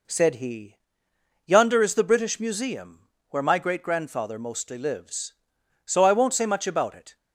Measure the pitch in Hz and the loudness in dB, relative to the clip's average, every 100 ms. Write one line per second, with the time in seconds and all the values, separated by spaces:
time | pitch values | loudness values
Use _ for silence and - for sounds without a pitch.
0 | _ - 165 123 127 113 104 _ _ _ | _ 0 0 0 -10 -10 -16 _ _ _
1 | _ _ _ _ - 196 233 233 208 - | _ _ _ _ 4 4 6 2 2 0
2 | 185 233 226 - 226 202 262 139 90 82 | 2 2 0 -6 -6 -6 -6 -8 -12 -20
3 | _ _ _ 143 147 180 180 180 175 165 | _ _ _ -4 0 0 0 -6 -4 -4
4 | 156 131 107 110 117 113 - 123 143 101 | -4 -6 -6 -8 -8 -8 -10 -6 -6 -6
5 | 85 - - _ _ _ _ _ - 180 | -8 -10 -10 _ _ _ _ _ -2 4
6 | 190 202 254 - 220 196 196 165 117 90 | 6 6 2 0 0 -2 -2 -2 -4 -6
7 | - _ _ | -20 _ _